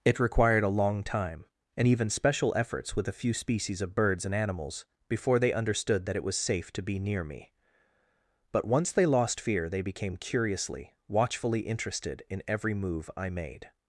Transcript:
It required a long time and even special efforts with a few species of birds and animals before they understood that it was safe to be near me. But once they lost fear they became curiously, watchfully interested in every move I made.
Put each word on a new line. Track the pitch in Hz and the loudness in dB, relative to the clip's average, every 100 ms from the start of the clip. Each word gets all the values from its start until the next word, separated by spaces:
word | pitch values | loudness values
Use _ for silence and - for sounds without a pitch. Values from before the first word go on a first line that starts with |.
It | 123 - | 2 4
required | 120 - 117 110 | 2 6 6 6
a | 101 | 4
long | 101 101 104 | 2 2 0
time | - 110 90 80 - _ _ - | -2 -2 -2 -6 -14 _ _ 2
and | 123 | 4
even | 120 107 | 4 2
special | - 139 143 127 - | 2 0 2 0 0
efforts | 117 65 - - | -2 -4 -2 -2
with | 101 | -2
a | - | -2
few | 120 | -2
species | 110 - 113 - 92 | -2 0 -2 -2 -4
of | 92 98 | -2 2
birds | 107 90 98 | 2 2 -2
and | |
animals | 101 104 90 73 - - _ _ | -2 -2 -4 -8 -10 -16 _ _
before | 113 - 123 | -2 2 4
they | 120 | 4
understood | - 110 104 - 101 95 | 2 0 -2 0 0 0
that | 95 | -4
it | |
was | - - | -2 -4
safe | - 95 - | -2 -2 -2
to | - | -8
be | 95 98 | -4 -4
near | 101 101 | -2 -4
me. | 78 69 - _ _ _ _ _ _ _ _ _ _ | -4 -10 -16 _ _ _ _ _ _ _ _ _ _
But | 104 - | -2 2
once | 131 175 | 0 2
they | - 175 | 2 4
lost | 127 117 - | 4 2 -2
fear | - 98 82 | -2 0 0
they | 95 | -2
became | 95 - 101 87 | -4 -6 -6 -6
curiously, | - 123 113 92 - 67 - _ - | -2 0 0 -2 -4 -8 -12 _ -2
watchfully | 101 120 - 120 113 | 0 0 0 -2 -2
interested | - 113 - - 82 65 - | -2 -4 -4 -6 -8 -8 -8
in | 95 - | -8 -4
every | 107 110 | -2 -2
move | 104 95 82 80 - | -2 -2 -4 -6 -8
I | 92 | -6
made. | 87 76 64 - _ | -6 -8 -12 -18 _